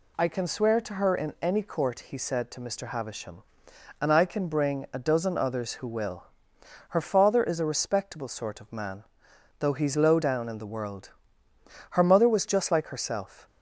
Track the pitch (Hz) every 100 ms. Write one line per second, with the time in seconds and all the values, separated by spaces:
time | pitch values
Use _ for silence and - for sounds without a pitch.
0 | _ - 170 - 180 - 214 226 226 196
1 | 196 180 156 - 170 208 202 - 135 120
2 | - 131 - 127 120 - 123 - 117 120
3 | 110 101 - 87 _ _ - - - -
4 | 147 156 185 208 180 151 143 139 131 131
5 | 123 160 190 180 131 123 113 - 120 113
6 | 104 92 - _ _ _ - - - 170
7 | - 196 202 240 - 165 156 151 - 196
8 | 196 160 135 - 110 104 - 113 101 95
9 | - _ _ _ _ _ 147 135 147 143
10 | 156 165 151 127 117 110 104 110 104 98
11 | - _ _ _ _ _ _ - - -
12 | 175 196 233 214 - 196 - 160 - 139
13 | - 110 95 - - _